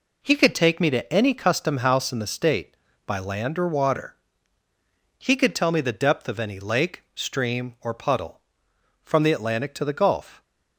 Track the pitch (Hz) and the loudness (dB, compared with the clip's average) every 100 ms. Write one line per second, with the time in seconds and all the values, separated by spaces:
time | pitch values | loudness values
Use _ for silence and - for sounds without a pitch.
0 | _ _ - 285 254 - 165 165 170 123 | _ _ -2 4 4 4 2 4 0 0
1 | - 180 269 - 185 165 - 139 131 131 | 0 2 2 2 0 0 -2 0 2 2
2 | - 120 104 - 165 110 - _ _ _ | 0 -6 -6 -2 0 0 -6 _ _ _
3 | - 98 95 98 123 160 180 147 135 123 | -8 -6 -4 -4 -4 -4 -2 0 0 0
4 | - _ _ _ _ _ _ _ _ _ | -6 _ _ _ _ _ _ _ _ _
5 | _ _ - 262 233 - 170 165 127 110 | _ _ -2 2 2 2 0 0 -2 0
6 | 139 156 - 110 107 98 101 117 175 - | 2 2 -2 -6 -6 -8 -4 -2 -2 -6
7 | _ - - 139 123 123 123 - 117 117 | _ -10 -6 -4 -2 -4 -6 -8 -8 -4
8 | - 123 82 - _ _ _ _ _ _ | -2 -2 -4 -14 _ _ _ _ _ _
9 | _ 156 156 135 110 113 143 - 143 143 | _ 2 2 0 -2 -2 -4 -4 -6 2
10 | 196 82 - - _ _ _ | 2 2 -6 -20 _ _ _